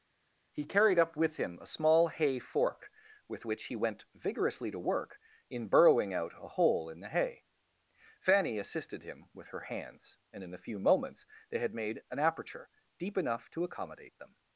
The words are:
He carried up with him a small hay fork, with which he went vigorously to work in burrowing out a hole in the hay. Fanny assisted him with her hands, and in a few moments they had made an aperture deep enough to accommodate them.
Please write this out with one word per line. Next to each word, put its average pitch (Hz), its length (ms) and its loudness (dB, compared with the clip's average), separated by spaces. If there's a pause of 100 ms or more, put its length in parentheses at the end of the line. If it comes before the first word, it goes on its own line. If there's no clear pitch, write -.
(540)
He 143 120 -6
carried 196 340 4
up 165 160 2
with 156 220 0
him 90 240 -2
a 90 40 -14
small 160 420 4
hay 143 300 0
fork, - 540 -2 (340)
with - 200 -10
which 110 200 -4
he 123 100 -6
went 107 280 -2 (100)
vigorously 160 560 -2
to 92 100 -6
work - 380 -2 (320)
in 120 180 -6
burrowing 127 460 6
out 85 200 -2
a 90 160 -14
hole 95 400 2
in 80 100 -12
the 98 80 -12
hay. 131 380 -4 (720)
Fanny 175 380 2
assisted 101 440 -6
him 82 320 -14
with 92 140 -16
her 87 140 -10
hands, 73 560 -10 (140)
and 101 120 -10
in 90 100 -10
a - 120 -14
few 110 120 -6
moments 104 480 2 (240)
they 113 100 -4
had 113 140 -2
made 113 360 -4
an 131 100 -6
aperture 151 480 -4 (300)
deep 202 180 -6
enough 131 360 -2
to 165 120 -4
accommodate 78 540 -10
them. 64 180 -20 (200)